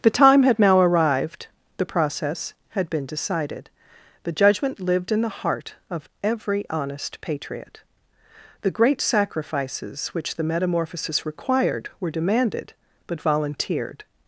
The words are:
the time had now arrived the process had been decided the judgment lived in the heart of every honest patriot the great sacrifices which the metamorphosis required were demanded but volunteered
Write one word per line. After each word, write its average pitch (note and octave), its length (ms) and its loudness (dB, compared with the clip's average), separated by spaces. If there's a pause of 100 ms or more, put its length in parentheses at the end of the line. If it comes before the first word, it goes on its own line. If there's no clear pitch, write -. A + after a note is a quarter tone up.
the A#3 60 6
time C4+ 340 6
had B3 140 4
now G3 220 6
arrived D#3+ 680 2 (300)
the F#3 80 0
process D#3 680 -4 (160)
had F#3 200 -4
been D3 160 -2
decided D3+ 640 -6 (540)
the F3 80 -4
judgment G#3 480 2
lived F3+ 320 0
in G#3+ 100 2
the A3+ 80 -2
heart - 460 -4 (160)
of E3 180 -8 (140)
every G#3 480 -2
honest C#3+ 500 -6
patriot - 600 -8 (800)
the F#3+ 100 0
great B3 300 2
sacrifices D3+ 1080 -4
which - 280 -6
the D#3+ 60 -4
metamorphosis E3 840 -2
required E3+ 640 -2 (100)
were E3+ 120 -4
demanded F#3+ 640 0 (340)
but E3+ 140 -6
volunteered D3 840 -2 (240)